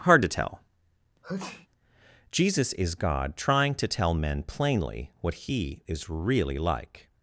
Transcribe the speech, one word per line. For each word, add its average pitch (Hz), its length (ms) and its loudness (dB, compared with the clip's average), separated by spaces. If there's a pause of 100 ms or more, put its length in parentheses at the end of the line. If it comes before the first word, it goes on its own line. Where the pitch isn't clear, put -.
Hard 165 180 8
to 95 80 2
tell. - 320 -4 (1700)
Jesus 180 440 2
is 85 200 0
God 69 420 -2
trying 139 380 2
to 117 140 -2
tell 85 260 0
men 76 300 0
plainly 85 680 -2 (100)
what - 300 -4
He 90 380 -4
is 78 200 -6
really 80 520 0
like. - 480 -4 (140)